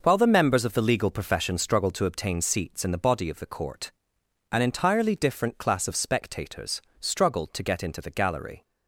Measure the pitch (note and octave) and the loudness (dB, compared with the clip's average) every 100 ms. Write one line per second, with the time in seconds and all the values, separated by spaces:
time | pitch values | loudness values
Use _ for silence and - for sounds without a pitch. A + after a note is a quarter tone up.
0 | E3+ G3 A#3 G#3 D3+ B2+ A2+ - A2 A2+ | 4 6 6 6 6 4 2 2 2 4
1 | G2+ - - F2+ - F2+ - G#2+ F#2 - | 2 -2 -2 -2 0 -2 0 0 0 0
2 | F#2+ - G2+ F2 - G#2+ E2 - F#2 F2+ | -2 -2 -4 -2 -2 -2 -4 -6 -4 0
3 | B2+ A#2+ E2+ D2 D#2+ - C#2+ - - _ | 0 0 -2 -8 -12 -8 -8 -8 -16 _
4 | _ _ _ _ _ A#2 B2 - F3+ G#3+ | _ _ _ _ _ 0 0 2 0 2
5 | A3 G3 C#3 - A#2 - - F#2+ - - | 0 0 -2 0 -6 -2 -2 -2 -2 -4
6 | - C3 - - C#2+ - G1+ - _ _ | -2 -4 -4 -10 -10 -12 -10 -10 _ _
7 | - - F#3 F2+ D#2 - - F2+ F2 - | -8 0 2 2 -6 -6 -4 -2 -4 -6
8 | D#2+ - G2 D2+ A1+ - _ _ | -8 -2 -2 -2 -10 -16 _ _